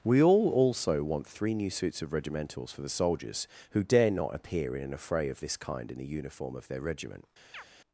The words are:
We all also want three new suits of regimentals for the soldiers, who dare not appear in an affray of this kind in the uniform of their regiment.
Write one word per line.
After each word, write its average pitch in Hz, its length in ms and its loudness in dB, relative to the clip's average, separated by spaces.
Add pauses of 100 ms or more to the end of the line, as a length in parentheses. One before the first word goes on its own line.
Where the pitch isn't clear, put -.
We 127 200 6
all 196 260 8
also 117 540 4
want 76 240 -2
three 110 260 -2
new 104 160 -2
suits - 320 -4
of 76 100 -6
regimentals 73 600 -4
for - 100 -12
the 71 80 -6
soldiers, 73 580 -2 (240)
who 107 120 2
dare 117 260 6
not 90 240 -2
appear 69 420 -4
in 67 60 -4
an 69 140 -6
affray 76 340 -2
of 65 140 -8
this 76 160 -6
kind 62 340 -8
in 62 80 -10
the 67 80 -8
uniform 69 480 -8
of 64 140 -12
their 65 120 -6
regiment. 60 480 -8 (640)